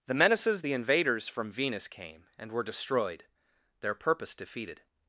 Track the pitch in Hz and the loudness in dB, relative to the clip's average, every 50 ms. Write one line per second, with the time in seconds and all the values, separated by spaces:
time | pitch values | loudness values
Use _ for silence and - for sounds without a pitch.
0 | _ - 127 139 165 202 226 - - 226 214 185 156 143 139 123 117 117 139 170 | _ -2 4 6 6 6 6 4 2 0 0 0 0 -2 -2 0 2 4 4 4
1 | 170 135 120 110 - - - 123 110 107 98 120 139 135 113 98 - - - - | 4 2 0 0 -2 -6 -6 -6 -6 -4 -4 -2 -2 -2 -2 -4 -6 -10 -12 -14
2 | 90 80 80 80 87 _ _ - 117 110 110 120 110 107 104 - - - 135 123 | -16 -16 -16 -20 _ _ _ -16 -14 -6 -4 -4 -4 -2 -6 -6 -4 0 2 2
3 | 107 92 85 80 - _ _ _ _ _ _ _ _ _ _ _ - 104 104 - | 2 0 -4 -8 -14 _ _ _ _ _ _ _ _ _ _ _ -4 -4 -4 0
4 | - 156 160 - - - - - 98 - - 120 110 85 78 - _ _ _ _ | 2 2 2 2 0 -10 -10 -12 -12 -10 -8 -10 -10 -10 -12 -16 _ _ _ _
5 | _ | _